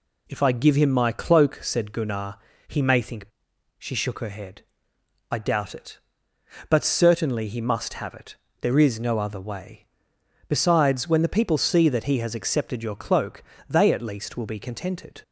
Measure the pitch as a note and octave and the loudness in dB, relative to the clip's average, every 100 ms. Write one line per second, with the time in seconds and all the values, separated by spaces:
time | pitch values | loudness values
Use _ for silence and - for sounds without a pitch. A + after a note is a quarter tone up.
0 | _ _ _ C3 C#3 A#2+ D3 C#3 C#3+ C3 | _ _ _ 0 0 4 4 4 2 2
1 | A#2+ - - E3+ D3 - - B2 G#2 A2 | 0 -2 4 6 6 2 -6 -4 -4 -6
2 | G#2+ G2+ G2+ - _ _ - D3+ C3 B2+ | -4 -4 -6 -10 _ _ -6 -2 2 2
3 | - A2+ - _ _ _ _ _ - B2+ | 0 -12 -14 _ _ _ _ _ -8 -4
4 | - - A2 G2 F#2+ F#2+ _ _ _ _ | -4 -4 -8 -8 -12 -16 _ _ _ _
5 | _ _ _ A#2 G#2+ A2 G#2 - - - | _ _ _ -4 0 -2 -2 -12 -18 -20
6 | _ _ _ _ _ - - D3+ - - | _ _ _ _ _ -20 0 2 2 4
7 | E3+ E3+ D3 A#2 A2 A#2 A#2 A2+ - - | 4 4 0 -2 -4 -4 -2 -2 -2 -10
8 | G#2 - - - _ _ B2 C#3 D3 A2 | -10 -12 -20 -20 _ _ 0 4 4 2
9 | A#2+ A2 G#2 G#2 G2+ G2 F#2 A2 _ _ | -2 0 -2 -6 -8 -10 -12 -20 _ _
10 | _ _ _ _ _ C#3+ F3 E3+ C#3+ C3 | _ _ _ _ _ 0 4 4 4 0
11 | E3+ D#3+ D#3+ G#3 A#3 D#3 - E3+ D#3+ B2 | 0 2 2 0 0 0 2 4 4 2
12 | C#3 C3+ A2+ A2+ - D#3 - A#2+ A2 G#2 | -2 -2 -2 -6 -2 -4 -4 -6 -6 -8
13 | - F3 G2+ - - - - D3+ G3 C3 | 0 0 0 -10 -20 -20 -2 2 4 2
14 | A2+ G2+ - - A2 A2 B2+ A#2 F3+ F3+ | -4 -8 -8 -8 -6 -8 -8 -8 -6 -6
15 | - - _ | -10 -20 _